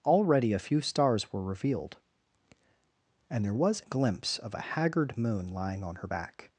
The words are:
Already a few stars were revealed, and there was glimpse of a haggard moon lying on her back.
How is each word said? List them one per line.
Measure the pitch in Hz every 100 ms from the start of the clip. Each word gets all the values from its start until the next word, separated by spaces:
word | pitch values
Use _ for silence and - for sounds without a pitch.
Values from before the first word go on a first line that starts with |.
Already | 143 180 196 143 120
a | 98
few | - 151
stars | - - 139 110 -
were | 98
revealed, | 95 95 139 127 73 - _ _ _ _ _ - _ _ _ _ _ _ _
and | 127
there | 101
was | 110 185 220 -
glimpse | 135 131 90 - -
of | 110
a | -
haggard | - - 165 165 139 117
moon | 117 104 90
lying | 92 95 98
on | 92 90
her | 90
back. | 90 80 - -